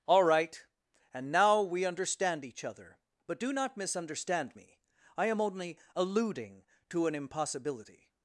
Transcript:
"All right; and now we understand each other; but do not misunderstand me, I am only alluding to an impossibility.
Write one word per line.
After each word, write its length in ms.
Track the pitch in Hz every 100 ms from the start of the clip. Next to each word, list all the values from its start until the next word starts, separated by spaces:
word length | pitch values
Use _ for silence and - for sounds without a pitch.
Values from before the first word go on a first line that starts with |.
| -
"All 160 | 185
right; 420 | 170 160 165 - - _ _ _ _
and 180 | 127 135
now 300 | 165 208 214
we 240 | 196 180
understand 580 | 185 175 180 - 185 160
each 200 | 135 -
other; 340 | 131 107 87 - _ _ -
but 120 | 170
do 140 | 247
not 240 | 277 262 233
misunderstand 800 | 190 185 165 147 - 175 131
me, 260 | 104 92 _ _ _ _ -
I 100 | 214
am 140 | 214
only 380 | 208 190 175 160 _
alluding 720 | - 185 202 226 143 107 98 _ _ _
to 160 | 175 165
an 80 |
impossibility. 960 | 151 139 156 147 143 143 127 101 90 _ _